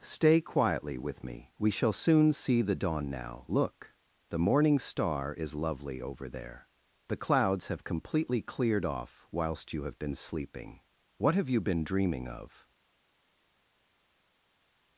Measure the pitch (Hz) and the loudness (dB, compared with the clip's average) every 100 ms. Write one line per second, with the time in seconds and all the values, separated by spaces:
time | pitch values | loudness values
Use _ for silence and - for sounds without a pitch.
0 | - - 156 165 - 151 113 78 73 65 | -12 2 4 4 2 2 2 2 -2 -4
1 | 71 67 64 60 64 - 107 - 117 - | -6 -6 -10 -10 -14 0 0 2 0 2
2 | - 160 156 143 - 120 101 82 92 78 | 4 6 6 2 2 2 2 0 0 -2
3 | 73 67 58 58 62 110 135 _ - _ | -2 -6 -8 -12 -2 -2 -2 _ -20 _
4 | _ _ _ 82 90 139 151 143 - - | _ _ _ 0 4 4 4 2 0 -2
5 | 95 71 69 - 78 76 80 67 71 65 | 0 0 -4 -4 -4 -2 -2 -2 -6 -6
6 | 64 65 65 64 58 60 _ _ _ _ | -8 -8 -8 -8 -10 -14 _ _ _ _
7 | - 113 - 139 104 98 - 87 - 82 | -8 -6 2 2 4 0 -2 -6 -2 -4
8 | - 156 160 123 - - 120 107 85 65 | 0 -2 0 -2 -4 -2 2 2 0 -4
9 | 62 - _ 82 82 78 - 78 69 - | -8 -16 _ -2 -2 -2 -6 -6 -6 -6
10 | 73 69 - 82 69 67 55 - _ _ | -6 -6 -6 -6 -6 -10 -14 -16 _ _
11 | _ _ 117 175 139 120 92 85 78 95 | _ _ 2 2 2 0 2 0 0 2
12 | 95 71 62 57 53 - _ _ _ _ | 2 0 -6 -10 -14 -18 _ _ _ _
13 | _ _ _ _ _ _ _ _ _ _ | _ _ _ _ _ _ _ _ _ _
14 | _ _ _ _ _ _ _ _ _ | _ _ _ _ _ _ _ _ _